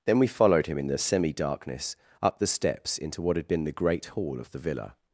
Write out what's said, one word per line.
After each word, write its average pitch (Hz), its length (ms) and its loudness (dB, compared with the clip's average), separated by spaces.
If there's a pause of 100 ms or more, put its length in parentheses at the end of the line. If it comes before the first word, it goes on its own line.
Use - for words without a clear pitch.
Then 113 140 4
we 131 80 6
followed 95 400 4
him 78 100 -4
in 71 100 -4
the 69 100 0
semi 87 360 0
darkness 69 600 -6 (260)
up - 180 0
the 101 80 0
steps - 500 -2
into 78 240 -8
what 85 140 0
had 82 120 -4
been 82 160 0
the 76 80 -2
great 85 360 0
hall 71 320 -6
of 58 120 -14
the 69 80 -10
villa. 65 380 -6 (180)